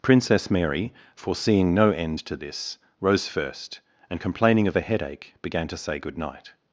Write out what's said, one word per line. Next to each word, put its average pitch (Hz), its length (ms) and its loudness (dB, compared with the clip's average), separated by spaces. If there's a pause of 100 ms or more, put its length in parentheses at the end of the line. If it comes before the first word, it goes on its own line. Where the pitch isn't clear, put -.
Princess 123 480 4
Mary, 87 440 0 (220)
foreseeing 92 600 2
no 107 160 6
end 80 280 -4
to - 200 -10
this, - 420 -14 (220)
rose 95 280 2
first, - 520 -8 (300)
and 87 100 -8
complaining 110 480 2
of 92 100 0
a 92 40 4
headache 82 600 -6
began 85 280 -4
to 90 80 -8
say 73 240 -8
good - 180 -10
night. 73 360 -10 (180)